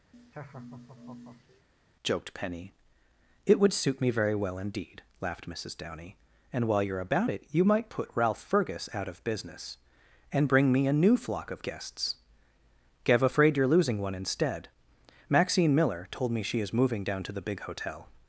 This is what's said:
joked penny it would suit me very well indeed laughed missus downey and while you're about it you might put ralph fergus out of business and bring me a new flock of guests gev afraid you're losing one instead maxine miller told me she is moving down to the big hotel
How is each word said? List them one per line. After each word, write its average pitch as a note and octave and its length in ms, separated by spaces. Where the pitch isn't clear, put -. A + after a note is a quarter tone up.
joked G2 300
penny F#2 400
it G3+ 140
would G3 140
suit - 260
me B2+ 100
very G#2+ 260
well F#2+ 220
indeed G2 460
laughed F2 300
missus E2+ 260
downey E2 420
and A#2+ 140
while G#2 140
you're G2 200
about D#3 300
it - 200
you E3 160
might G#3+ 240
put - 240
ralph A#2 280
fergus E3 520
out G2 160
of F2+ 140
business - 560
and C#3+ 180
bring C3+ 220
me C3+ 160
a C#3 60
new F#3 240
flock F#2+ 320
of F2+ 140
guests - 540
gev A#2+ 180
afraid D3 340
you're C3+ 100
losing C3+ 300
one G2 180
instead F#2+ 540
maxine D#3+ 460
miller G2+ 360
told A#2+ 220
me A2 100
she A2+ 180
is G2+ 120
moving A#2 320
down F#2+ 180
to G#2 100
the G2 120
big G2+ 160
hotel E2 480